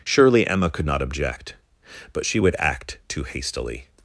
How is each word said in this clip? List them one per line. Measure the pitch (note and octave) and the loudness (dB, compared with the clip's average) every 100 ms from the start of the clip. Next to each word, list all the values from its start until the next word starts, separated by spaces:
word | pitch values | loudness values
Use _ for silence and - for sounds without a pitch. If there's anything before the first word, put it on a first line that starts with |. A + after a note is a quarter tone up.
Surely | - - C3 A#2+ - | 2 6 6 6 2
Emma | F#2+ F2 | 0 0
could | - | -2
not | D2+ C#2 | -2 -2
object! | C2+ C#2 C#2 - - - _ _ _ - - | -4 -4 -6 -6 -16 -20 _ _ _ -20 -10
But | - | -8
she | - A2+ | -2 2
would | F#2+ - | 2 2
act | D#2 C2+ - - _ | -2 -4 -12 -16 _
too | - | -8
hastily. | C2+ C2+ C2 A#1+ A#1+ A1+ - _ | -8 -8 -8 -6 -8 -10 -16 _